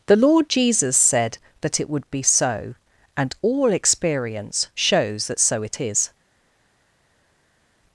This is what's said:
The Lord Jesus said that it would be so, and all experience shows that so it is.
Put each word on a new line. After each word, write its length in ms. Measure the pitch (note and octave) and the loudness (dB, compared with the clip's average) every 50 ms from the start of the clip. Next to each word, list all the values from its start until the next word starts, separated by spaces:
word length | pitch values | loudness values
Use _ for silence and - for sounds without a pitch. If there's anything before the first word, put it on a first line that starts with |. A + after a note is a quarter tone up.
| _ | _
The 80 | - G3+ | 4 4
Lord 340 | G#3+ B3 C#4+ D#4+ D#4+ D4+ _ | 6 6 6 6 4 2 _
Jesus 480 | - B3+ B3 A#3+ A3+ - D3 B2+ B2+ | 0 2 2 2 2 2 0 0 2
said 400 | - - - - A#2+ A#2 A2+ - - _ _ _ _ | 2 2 4 2 2 0 0 -6 -10 _ _ _ _
that 180 | - D#3 - - | -6 -4 -4 -4
it 100 | D#3 - | -4 -4
would 200 | D3+ C#3+ - _ | -6 -6 -6 _
be 120 | - C3+ B2+ | -10 -4 -2
so, 500 | - - - D3+ B2+ A#2 G2 - A2 A#2+ _ _ _ _ _ _ _ _ | 0 0 2 0 0 -2 -6 -8 -12 -16 _ _ _ _ _ _ _ _
and 200 | - C3+ C3 - _ | -4 -4 -4 -4 _
all 300 | - A3 C4 C#4 C#4 A#3+ | -2 0 0 2 2 2
experience 960 | F#3+ - - - - - - E3+ D3 C3+ A#2+ A2+ A2 G#2 G#2 A2+ - - - - _ | 0 0 0 -2 -2 0 -2 -2 -2 -2 -4 -6 -8 -8 -10 -8 -6 -8 -8 -6 _
shows 540 | - - - G3+ E3+ B2+ G#2 G#2+ G#2+ - | -4 0 2 2 2 0 0 -4 -6 -6
that 120 | - B2+ - | -8 0 0
so 220 | A#2+ - C3 A2+ G#2+ | 0 0 0 -2 -4
it 180 | G#2 - - | -8 -6 -6
is. 280 | D3 A2 G#2 - - - _ _ _ _ _ _ _ _ _ _ _ _ _ _ _ _ _ _ _ _ _ _ _ _ _ _ _ _ _ _ _ _ _ _ _ _ | -6 -4 -2 -4 -4 -4 _ _ _ _ _ _ _ _ _ _ _ _ _ _ _ _ _ _ _ _ _ _ _ _ _ _ _ _ _ _ _ _ _ _ _ _